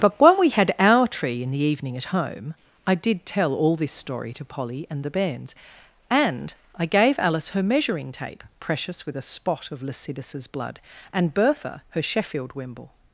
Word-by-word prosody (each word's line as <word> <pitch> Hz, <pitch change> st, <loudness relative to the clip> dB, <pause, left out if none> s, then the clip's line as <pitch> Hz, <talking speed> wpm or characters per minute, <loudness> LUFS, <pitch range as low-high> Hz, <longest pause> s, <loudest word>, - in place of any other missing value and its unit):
But, 205 Hz, -1 st, +4 dB
when 335 Hz, +7 st, +10 dB
we 350 Hz, -4 st, +6 dB
had 200 Hz, -7 st, +3 dB
our 230 Hz, +6 st, +8 dB
tree 125 Hz, -, -4 dB
in 130 Hz, -, -5 dB
the 140 Hz, +2 st, 0 dB
evening 140 Hz, -4 st, -2 dB
at 125 Hz, 0 st, -7 dB
home, 165 Hz, -3 st, -4 dB, 0.3 s
I 190 Hz, -, +5 dB
did 185 Hz, 0 st, -1 dB
tell 180 Hz, -8 st, 0 dB
all 155 Hz, +3 st, +3 dB
this 155 Hz, -4 st, -3 dB
story 120 Hz, -3 st, -5 dB
to 145 Hz, +3 st, -11 dB
Polly 135 Hz, +3 st, -8 dB
and 145 Hz, -3 st, -6 dB
the 145 Hz, -, -6 dB
bairns, 185 Hz, -, -3 dB, 0.6 s
and -, -, +1 dB, 0.2 s
I 170 Hz, -, -2 dB
gave 225 Hz, -, +5 dB
Alice 160 Hz, -3 st, +1 dB
her 195 Hz, -, -1 dB
measuring 195 Hz, -, 0 dB
tape, 130 Hz, -, -11 dB, 0.2 s
precious 165 Hz, +3 st, -4 dB
with 150 Hz, -2 st, -7 dB
a 135 Hz, -, -8 dB
spot 165 Hz, -4 st, -4 dB
of 145 Hz, -3 st, -10 dB
Lycidas's 135 Hz, 0 st, -7 dB
blood, -, -, -8 dB, 0.3 s
and 175 Hz, -5 st, 0 dB
Bertha 275 Hz, +9 st, +1 dB
her 165 Hz, -, -3 dB
Sheffield 150 Hz, -8 st, -2 dB
wimble. 130 Hz, -3 st, -12 dB
160 Hz, 185 wpm, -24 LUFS, 135-195 Hz, 0.6 s, when